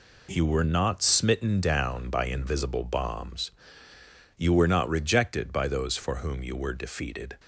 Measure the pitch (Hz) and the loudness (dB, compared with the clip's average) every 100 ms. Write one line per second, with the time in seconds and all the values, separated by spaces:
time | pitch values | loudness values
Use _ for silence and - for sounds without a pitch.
0 | - - - 87 80 78 80 85 104 - | -20 -20 -4 0 2 4 4 2 2 2
1 | - - 110 113 113 101 85 73 64 62 | 2 2 4 2 2 2 2 2 0 -4
2 | 64 62 64 67 65 73 65 62 60 65 | -2 -2 0 -2 -2 -2 0 -4 -2 -2
3 | 62 57 - - - _ - - - - | -2 -6 -10 -10 -10 _ -20 -20 -20 -20
4 | - - - - 85 87 85 90 64 80 | -20 -20 -20 -2 4 6 6 4 2 -2
5 | 76 120 117 - 57 - 67 67 67 - | 2 2 2 -4 -4 -2 -2 -2 -4 -4
6 | - 65 73 65 62 64 67 62 - - | -6 -6 -6 -6 -6 -6 -6 -6 -10 -8
7 | 62 58 - - | -8 -8 -12 -14